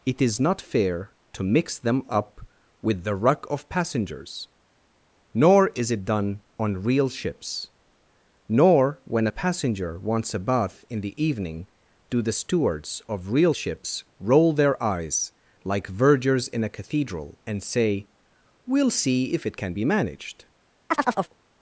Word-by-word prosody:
It 130 Hz, +1 st, -2 dB
is 120 Hz, -4 st, +2 dB
not 180 Hz, +9 st, +2 dB
fair 95 Hz, -2 st, -1 dB, 0.2 s
to -, -, -6 dB
mix 110 Hz, -, +2 dB
them 125 Hz, +3 st, 0 dB
up 105 Hz, -1 st, -2 dB, 0.4 s
with 110 Hz, -6 st, -1 dB
the 105 Hz, +1 st, -1 dB
ruck 130 Hz, +9 st, +2 dB
of 145 Hz, 0 st, -5 dB
passengers, 145 Hz, -, -4 dB, 0.8 s
nor 195 Hz, +4 st, +7 dB
is 120 Hz, -1 st, -1 dB
it 105 Hz, -5 st, -2 dB
done 100 Hz, -1 st, -1 dB, 0.2 s
on 105 Hz, -4 st, -2 dB
real 135 Hz, +4 st, +3 dB
ships. 130 Hz, +1 st, -6 dB, 0.8 s
Nor, 145 Hz, +3 st, +6 dB
when 115 Hz, -1 st, +1 dB
a 105 Hz, -, 0 dB
passenger 115 Hz, -, -2 dB
wants 110 Hz, +2 st, -2 dB
a 105 Hz, -, -2 dB
bath 110 Hz, 0 st, -1 dB
in 110 Hz, -3 st, -5 dB
the 100 Hz, +8 st, -8 dB
evening, 95 Hz, -, -3 dB, 0.4 s
do 120 Hz, -1 st, +1 dB
the 110 Hz, 0 st, -1 dB
stewards 110 Hz, -, -1 dB
of 100 Hz, 0 st, -6 dB
real 160 Hz, +4 st, +5 dB
ships 145 Hz, -, -4 dB, 0.2 s
roll 150 Hz, -, +6 dB
their 145 Hz, -2 st, +3 dB
eyes 85 Hz, -8 st, -1 dB, 0.3 s
like 100 Hz, 0 st, -3 dB
vergers 130 Hz, +4 st, +4 dB
in 115 Hz, -4 st, -3 dB
a 105 Hz, -, -3 dB
cathedral 100 Hz, -, -5 dB
and 100 Hz, -3 st, -5 dB
say, 105 Hz, -4 st, 0 dB, 0.6 s
'We'll 270 Hz, -2 st, +3 dB
see 130 Hz, -, +1 dB
if 170 Hz, -, -2 dB
it -, -, -4 dB
can 95 Hz, -4 st, -6 dB
be 100 Hz, +4 st, -3 dB
managed.' 215 Hz, -, -2 dB
115 Hz, 145 wpm, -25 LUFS, 100-140 Hz, 0.8 s, nor